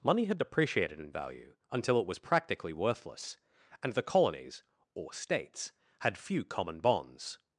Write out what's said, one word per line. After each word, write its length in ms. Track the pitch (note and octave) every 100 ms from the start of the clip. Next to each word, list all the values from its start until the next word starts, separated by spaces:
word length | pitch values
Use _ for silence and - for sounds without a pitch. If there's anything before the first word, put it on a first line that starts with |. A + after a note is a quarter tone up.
Money 220 | - A3
had 140 | G#3+ G3
depreciated 600 | - - D3+ A2+ E2+ D#2
in 140 | D2+
value 440 | D2+ C2+ B1+ B1 _ _
until 280 | B2+ A#2 A#2+
it 60 | F#2
was 120 | -
practically 540 | - E3+ - G2 E2+
worthless, 640 | D#2+ G#2+ A#2 - - - - _ _ _ -
and 100 | C3
the 80 | B2+
colonies 600 | - F#3+ C3+ C#2+ B1+ - _ _ _
or" 180 | - D#2+
states" 600 | - - E3+ - - - _ _ _
had 180 | A#2 G2
few 280 | - F#3 -
common 340 | - E2+ E2
bonds. 580 | A#2+ G2+ B1+ B1+ - - _